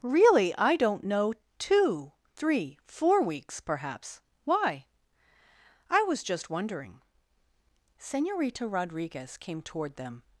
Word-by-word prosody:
"Really 265 - +6
I 315 +6 +4
don't 220 - +1
know 205 +2 0 0.3
two, 205 - +2 0.2
three, 255 - -1
four 375 +5 +3
weeks, - - -5
perhaps. - - -7 0.2
Why?" 385 +6 +1 1.0
"I 390 +4 +5
was 340 - -2
just 175 -4 -4
wondering." 170 -3 -7 1.0
Señorita 280 - -3
Rodriguez 165 -7 -6
came 165 -4 -9
toward 155 -3 -8
them. 125 -2 -12
210 Hz, 110 wpm, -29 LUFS, -, 1.0 s, Really